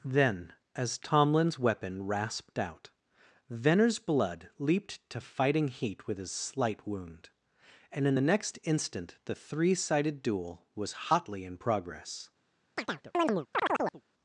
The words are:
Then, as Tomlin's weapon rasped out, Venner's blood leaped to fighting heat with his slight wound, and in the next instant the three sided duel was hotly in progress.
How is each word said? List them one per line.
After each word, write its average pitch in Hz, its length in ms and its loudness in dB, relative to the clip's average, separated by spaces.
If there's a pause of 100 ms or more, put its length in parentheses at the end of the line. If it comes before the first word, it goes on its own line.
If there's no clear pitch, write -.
Then, 127 500 2 (220)
as 123 220 -4
Tomlin's 151 640 4
weapon 98 480 0
rasped 104 500 -4
out, 90 320 -6 (600)
Venner's 170 480 4
blood 101 580 0
leaped 160 400 0 (140)
to 117 100 -8
fighting 147 460 0
heat 123 400 -4
with 104 100 -2
his 95 140 -8
slight - 560 -2
wound, 87 420 -10 (640)
and 139 160 0
in 139 100 4
the 131 60 2
next 180 420 0
instant 147 600 -4
the 110 100 -4
three 170 400 0
sided 147 480 0
duel 87 420 -4 (100)
was - 340 -8
hotly 104 380 0
in 90 100 -10
progress. 87 720 -4 (2000)